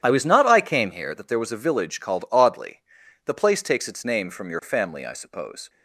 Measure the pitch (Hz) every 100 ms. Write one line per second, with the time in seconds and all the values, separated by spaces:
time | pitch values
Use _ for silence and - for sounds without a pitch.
0 | 127 131 151 233 262 226 - 143 101 87
1 | 71 - - 117 113 113 143 131 85 -
2 | - 92 - 123 123 - 50 - _ _
3 | - _ - - 208 202 - 127 - -
4 | 120 113 92 - 92 82 - 123 95 73
5 | 62 64 - - 78 - - _